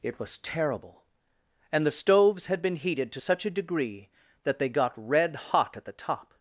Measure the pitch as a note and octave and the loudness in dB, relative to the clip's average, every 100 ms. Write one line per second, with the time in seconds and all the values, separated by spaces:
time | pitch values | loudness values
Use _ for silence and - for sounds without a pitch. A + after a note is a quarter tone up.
0 | A#2+ - A2 - - D#3+ D#3 A2 F2+ - | -8 -4 0 0 0 -2 -2 -2 -10 -20
1 | _ _ _ _ _ _ _ D#3 D3+ - | _ _ _ _ _ _ _ 0 2 2
2 | - G3 G3+ F#3+ - F#3 F#3 E3+ F3 C3+ | 6 8 6 4 -2 -2 -2 -2 -4 -2
3 | B2+ C3+ - F3+ G#3+ F3+ E3+ E3+ B2 G2+ | -4 -4 -2 0 0 -4 -4 -2 -2 -6
4 | G2+ _ _ _ C#3+ C3+ C3+ C3 B2 - | -18 _ _ _ -6 -2 -2 0 -2 -4
5 | A2 D3 E3+ C#3 - C#3+ A#2+ G#2+ - - | 0 2 2 -4 0 0 0 -6 -14 -12
6 | - C#3 - _ | -6 -6 -8 _